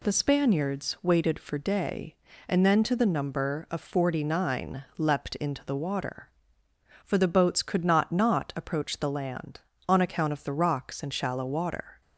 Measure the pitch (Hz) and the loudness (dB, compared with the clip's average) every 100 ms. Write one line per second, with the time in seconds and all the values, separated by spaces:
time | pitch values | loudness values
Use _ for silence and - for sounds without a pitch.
0 | - - - 285 285 170 139 139 - - | 0 0 2 2 4 2 0 -4 -8 -4
1 | 175 175 160 156 - 147 165 202 156 - | 2 2 2 -2 -6 -6 -2 -2 -2 -6
2 | 156 _ _ - - 180 190 202 220 240 | -10 _ _ -20 0 4 6 4 2 2
3 | 226 160 143 139 139 147 160 165 - 185 | 2 2 -2 -2 -2 -4 -6 -10 -2 2
4 | 175 160 147 165 170 127 - 151 139 - | 2 2 0 0 -2 -4 -6 -10 -12 -2
5 | 156 143 - - 143 139 - 139 170 202 | 0 0 -2 -6 -4 -4 -6 -4 -2 -4
6 | - - - _ _ _ _ _ _ - | -6 -10 -20 _ _ _ _ _ _ -20
7 | _ 196 185 185 180 - - 185 175 160 | _ 2 4 4 4 2 -2 0 4 2
8 | - 175 233 156 - - - 160 147 - | 2 0 2 2 -2 -10 -4 -4 -4 -4
9 | 143 143 135 123 - - _ _ - 185 | -2 -2 -6 -8 -12 -18 _ _ 2 2
10 | 180 - 151 147 - 143 175 147 - - | 4 0 -2 -2 -4 0 2 0 -4 -8
11 | 143 - 131 127 131 147 175 - - - | -6 -4 -2 -2 -2 -2 -2 -6 -10 -20
12 | _ | _